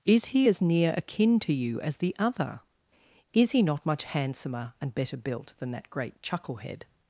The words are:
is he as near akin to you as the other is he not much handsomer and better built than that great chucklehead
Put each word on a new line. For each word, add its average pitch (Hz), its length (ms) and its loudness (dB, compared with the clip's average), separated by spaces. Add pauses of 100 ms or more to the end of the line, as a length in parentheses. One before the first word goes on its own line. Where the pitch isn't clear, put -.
is 226 200 6
he 262 240 4
as 208 140 4
near 170 360 4
akin 220 440 2
to - 120 -2
you 120 280 -2
as 143 160 -4
the 180 220 -4
other 160 420 -4 (720)
is 233 200 4
he 254 120 4
not 151 240 0
much 151 180 0
handsomer 131 760 -4
and 135 140 -6
better 135 220 -4
built 120 420 -8
than 123 140 -8
that - 180 -12
great - 320 -8
chucklehead - 600 -8 (280)